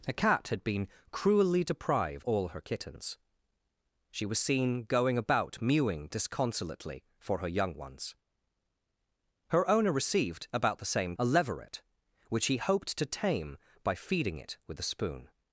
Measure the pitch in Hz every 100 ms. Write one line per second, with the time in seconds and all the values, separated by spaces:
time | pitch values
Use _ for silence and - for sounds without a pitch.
0 | - - 214 185 - 104 - 101 98 -
1 | _ - 196 208 190 180 170 165 - 135
2 | 80 71 - 107 90 - - 110 - -
3 | - - _ _ _ _ _ _ _ _
4 | _ - 104 110 - 135 127 123 113 123
5 | 127 120 110 123 80 - 113 151 123 80
6 | - 110 - - 123 - 85 71 80 67
7 | _ _ - 98 92 92 95 76 67 65
8 | - - _ _ _ _ _ _ _ _
9 | _ _ _ _ _ 165 180 220 208 135
10 | - 202 104 82 - - 110 - - 113
11 | 90 87 120 151 135 73 57 - _ _
12 | _ _ _ 113 - 127 - 196 - -
13 | 151 - 202 120 76 - _ _ - -
14 | - 185 113 78 - - - 76 - -
15 | 98 67 62 _ _